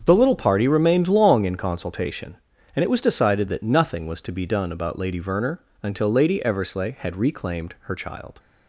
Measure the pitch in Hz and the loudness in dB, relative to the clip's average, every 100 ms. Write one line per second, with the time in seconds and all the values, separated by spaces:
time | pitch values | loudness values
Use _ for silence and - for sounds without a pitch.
0 | - 190 262 220 104 98 127 156 165 180 | 6 6 6 4 2 4 4 4 4 4
1 | 175 208 208 123 95 90 95 85 90 - | 2 4 6 4 2 -2 -4 -4 -6 -6
2 | 87 - - - _ _ _ - 269 247 | -6 -6 -14 -16 _ _ _ -4 0 2
3 | 247 - 107 101 95 - 110 147 160 87 | 0 2 2 2 -2 -4 2 2 2 -4
4 | 80 82 - 92 92 107 90 85 82 - | -6 -8 -8 -6 -2 -2 -2 -4 -6 -4
5 | 92 90 95 98 123 175 _ _ 104 98 | -4 -4 -4 -4 -4 -6 _ _ -8 -2
6 | 104 120 160 196 120 98 92 95 95 131 | 0 2 2 0 -2 -2 -4 -4 -6 -6
7 | 107 92 123 139 92 85 85 - - 92 | -8 -2 -2 -2 -6 -6 -8 -12 -10 -8
8 | - - - - _ _ | -8 -12 -16 -20 _ _